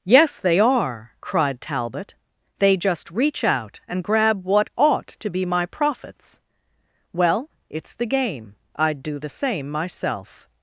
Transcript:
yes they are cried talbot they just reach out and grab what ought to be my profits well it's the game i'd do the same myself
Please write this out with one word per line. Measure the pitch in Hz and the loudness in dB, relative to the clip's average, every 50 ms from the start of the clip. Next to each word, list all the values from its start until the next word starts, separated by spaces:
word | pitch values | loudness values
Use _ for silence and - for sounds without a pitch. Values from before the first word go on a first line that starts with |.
| _ | _
yes | 180 220 269 330 285 - - | 6 6 6 6 4 0 -2
they | - 180 170 180 | 0 2 4 4
are | 208 247 269 240 170 135 120 110 113 - _ _ | 4 4 4 2 0 -2 -4 -8 -12 -20 _ _
cried | - - - 180 151 139 135 127 | -12 -2 0 2 2 2 -2 -4
talbot | - - 151 131 120 117 120 147 - - - _ _ _ _ _ _ _ _ _ | -6 -4 -2 -2 -2 -2 -4 -8 -10 -10 -16 _ _ _ _ _ _ _ _ _
they | 196 196 196 | 4 4 4
just | 180 - 196 175 - - - | 4 2 -2 -2 -2 -6 -8
reach | 160 202 269 302 - - | -2 -2 -2 0 -2 0
out | - 196 147 123 113 101 - - _ - | 0 0 0 0 -2 -8 -14 -20 _ -6
and | 175 185 170 | -6 -4 -2
grab | - 214 220 220 220 220 190 180 | 0 0 2 2 2 0 -2 0
what | 185 196 208 - - _ | 2 2 2 2 0 _
ought | - 277 311 226 135 - - | 2 4 4 4 0 -2 -10
to | - _ - 202 | -18 _ -8 -4
be | 160 185 185 | -2 -2 -2
my | 180 175 180 175 | 0 0 -2 -2
profits | - - - 294 - - - - 95 - _ - - - - _ _ _ _ _ _ _ _ _ _ _ _ _ _ | -4 -2 0 0 0 0 -2 -12 -16 -16 _ -20 -20 -20 -20 _ _ _ _ _ _ _ _ _ _ _ _ _ _
well | - 170 175 165 175 226 285 _ _ _ _ _ | 0 2 2 4 4 0 -2 _ _ _ _ _
it's | - 160 - - - | -10 -10 -10 -10 -6
the | - 240 | -6 -2
game | 220 269 269 269 220 156 120 110 - - _ _ _ _ | 0 0 0 0 -2 -4 -8 -10 -14 -18 _ _ _ _
i'd | - 156 156 151 139 | 0 0 0 0 -2
do | 127 156 147 143 | -6 -6 -6 -6
the | 143 147 | -6 -8
same | - - - 262 220 156 135 143 | -6 -4 -4 -2 -2 -4 -4 -4
myself | 147 151 165 185 - - - 147 117 98 95 - - - - _ _ _ | -4 -4 -4 -4 -6 -4 -4 -4 -4 -4 -8 -14 -20 -20 -20 _ _ _